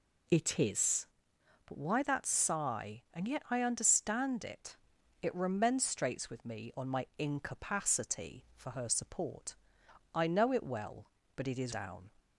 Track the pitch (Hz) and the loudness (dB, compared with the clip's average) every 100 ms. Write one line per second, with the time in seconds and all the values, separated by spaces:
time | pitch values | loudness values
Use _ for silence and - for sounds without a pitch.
0 | _ _ _ 165 - - 117 95 - - | _ _ _ 4 4 2 2 2 0 0
1 | - _ _ _ _ _ - - 147 233 | -4 _ _ _ _ _ -16 -6 0 2
2 | 285 269 - - - 160 143 110 104 - | 4 0 2 2 2 2 0 -2 -6 -10
3 | _ 165 202 294 - 247 240 240 220 - | _ -6 -2 -4 0 0 2 4 4 4
4 | - 220 269 240 - - - - _ _ | 2 0 0 -2 -6 -10 -14 -18 _ _
5 | _ _ - 180 185 196 226 262 - - | _ _ -4 0 0 4 4 4 0 0
6 | 131 - - 117 117 110 113 - 131 131 | -2 -2 -8 -10 -8 -8 -8 -6 -2 -2
7 | 127 - 151 143 - - - 202 - - | -4 -4 -2 -2 -4 -8 -4 -2 2 0
8 | 110 - - 120 - - 131 127 117 - | 0 -6 -6 -12 -20 -14 -10 -6 -2 -2
9 | - - 151 - - - _ _ - - | -2 -4 -4 -4 -12 -14 _ _ -20 -20
10 | _ 165 165 180 240 262 - 117 104 110 | _ 0 2 4 4 2 0 -4 -4 -10
11 | - _ _ - 135 127 127 110 95 92 | -18 _ _ -6 -4 -2 -2 -4 -6 -10
12 | 92 _ _ | -16 _ _